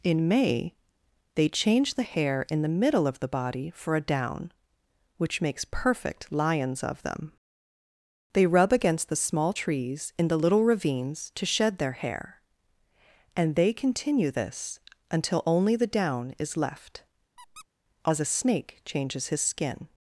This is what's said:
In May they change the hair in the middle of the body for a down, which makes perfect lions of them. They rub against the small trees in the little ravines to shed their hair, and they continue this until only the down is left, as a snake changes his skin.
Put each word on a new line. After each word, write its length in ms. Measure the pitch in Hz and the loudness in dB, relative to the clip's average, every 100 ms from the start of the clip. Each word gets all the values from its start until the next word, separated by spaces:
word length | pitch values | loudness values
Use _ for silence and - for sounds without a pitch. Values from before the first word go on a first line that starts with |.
In 240 | 185 165 165 | 2 2 4
May 480 | 233 254 120 170 _ _ _ _ _ _ | 4 4 0 -4 _ _ _ _ _ _
they 120 | - 156 | 0 2
change 460 | - 214 233 277 | 2 2 4 2
the 100 | - | -2
hair 420 | 240 165 143 135 - | -4 -2 0 0 -2
in 120 | 156 | -2
the 140 | 156 | 0
middle 320 | 165 262 262 143 | 2 2 2 0
of 120 | - | -2
the 80 | 127 | -6
body 440 | 135 123 127 151 | -4 -4 -6 -10
for 220 | - - | -8 -2
a 60 | 156 | -2
down, 500 | 151 139 123 - 170 _ _ _ _ _ _ _ | 0 -2 -2 -6 -12 _ _ _ _ _ _ _
which 240 | 165 - | -4 -2
makes 220 | 160 - | -2 -4
perfect 680 | - - 254 240 - - - | -6 -2 0 -2 -6 -10 -6
lions 520 | 151 156 160 131 131 | -2 0 0 -2 -4
of 200 | - - | -6 -6
them. 300 | - - 156 _ _ _ _ _ _ _ _ _ _ | -8 -8 -10 _ _ _ _ _ _ _ _ _ _
They 140 | 196 185 | 2 6
rub 260 | 175 196 | 6 6
against 340 | 247 185 160 - | 4 2 0 -2
the 80 | |
small 380 | 156 - 156 160 | -2 0 0 0
trees 600 | - - 143 123 143 - - | -2 -4 -2 -4 -8 -10 -2
in 100 | 165 | 0
the 100 | 160 | 4
little 260 | 170 208 | 4 4
ravines 680 | 226 220 160 131 131 156 - | 4 2 0 -2 -4 -8 -12
to 100 | - | -8
shed 340 | 190 - 220 190 | -4 0 0 0
their 140 | 135 | -4
hair, 480 | 127 127 95 - - _ _ _ _ _ _ _ _ _ - | -2 -6 -6 -12 -20 _ _ _ _ _ _ _ _ _ 0
and 200 | 160 151 | 2 4
they 160 | 185 | 4
continue 580 | 226 269 240 294 285 151 | 4 0 0 0 2 2
this 480 | 135 104 - - - - _ _ | 0 -4 -8 -12 -14 -20 _ _
until 320 | 165 - 175 | -2 0 0
only 300 | - 170 196 | 2 2 4
the 140 | 233 233 | 2 2
down 460 | 220 175 123 123 - | 0 0 -2 -6 -8
is 180 | 151 165 | -6 -2
left, 460 | 139 - - - _ _ _ - 960 - - _ _ _ | -4 -6 -20 -20 _ _ _ -20 -20 -20 -20 _ _ _
as 140 | - 156 | -2 0
a 60 | |
snake 560 | 151 - 254 185 - - | -2 0 0 0 -4 -16
changes 420 | - 147 135 131 - | -8 -6 -4 -6 -4
his 140 | 151 | -2
skin. 460 | - - 135 - 170 _ | -4 -4 -6 -6 -14 _